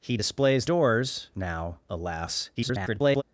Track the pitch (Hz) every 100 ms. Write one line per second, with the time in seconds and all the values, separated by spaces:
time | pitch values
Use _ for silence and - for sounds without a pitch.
0 | - 120 107 - 139 135 120 175 139 113
1 | 131 - - 92 90 82 85 85 _ 85
2 | 87 82 82 - - - 120 123 92 101
3 | 143 139 -